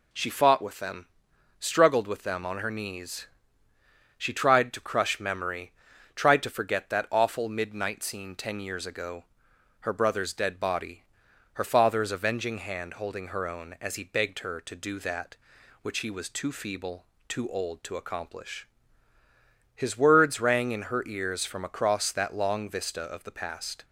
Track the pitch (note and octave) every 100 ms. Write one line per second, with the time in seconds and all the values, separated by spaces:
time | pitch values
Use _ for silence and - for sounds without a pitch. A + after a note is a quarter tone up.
0 | _ - A#2+ - C#3 C3+ G2+ - F#2+ F2+
1 | - _ _ _ _ _ - - D#3+ B2+
2 | G2+ G2 G#2 F2+ F#2 G2 A2 A2 G#2 F#2
3 | F2 - - _ _ _ _ _ _ _
4 | _ _ - A2+ C#3 C3 B2 - - A#2
5 | G2+ - G2 F#2+ F2+ F2 F2 _ _ -
6 | - - D3 C#3+ B2+ - G2+ G2 - G#2
7 | - A2 A2+ - A2+ A2 G#2+ G#2 G2 -
8 | - G#2 G2 F#2 A2+ G#2 F#2+ F#2 F2+ E2+
9 | F2 F2 _ _ _ _ _ _ - G2
10 | A2 G2+ F2+ - G2 F#2 F#2+ F2 E2+ F2
11 | _ _ _ _ _ - - B2 A2+ A2
12 | G#2+ G2 G#2+ A#2 A#2 A2 F#2+ F2+ F2 -
13 | G#2 G2 F#2 G2 F2 E2+ E2 F2 G2 -
14 | - A#2 G#2 - F#2+ E2 - F2+ G2+ G2
15 | F#2+ F2 E2+ - _ - - _ G2+ -
16 | A2+ F#2+ E2+ - C#3+ - G#2+ F#2+ F2+ F2+
17 | _ _ _ - A#2 F#2+ F2 E2+ - F2+
18 | - F2 E2 F#2 - - - _ _ _
19 | _ _ _ _ _ _ _ - B2 A2
20 | D3 D#3 D#3 - A#2+ B2 B2 A2 F#2+ B2
21 | - G2+ F#2+ F#2 - G2 F#2 - A2 G#2
22 | - - G2 G2+ G2 G#2 G#2 G2 - -
23 | E2 F2 - - F2 E2 - - -